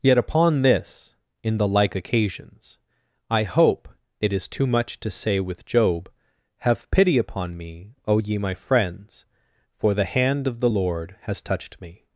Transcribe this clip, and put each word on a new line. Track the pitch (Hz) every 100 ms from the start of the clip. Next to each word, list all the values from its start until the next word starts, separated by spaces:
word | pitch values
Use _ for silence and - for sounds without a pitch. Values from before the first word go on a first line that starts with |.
Yet | 131 123
upon | - 156 170 147
this, | 131 101 - - - _ _ _
in | 110 110
the | 104
like | 101 104
occasions, | - - 117 104 - - - - _ _ _ _ _ _
I | 110
hope | 107 - 156 90 - - _ _
it | 107
is | 98 -
too | -
much | 131 120 120 -
to | 107
say | - 107 98
with | 92 87
Job, | - 120 107 85 87 _ _ _ _ _
"Have | 123 117 _
pity | - 185 135
upon | - 98 90
me, | 85 82 82 101 _ -
O |
ye | 107 104 104
my | 98
Friends, | 95 - 127 92 90 104 - _ _ _ _ _ _
for | 107
the | 98
Hand | 95 131 127 143 131
of | 117
the | 120
Lord | 107 90 85 82 -
has | - 98
touched | - 95 - -
me." | 85 87 _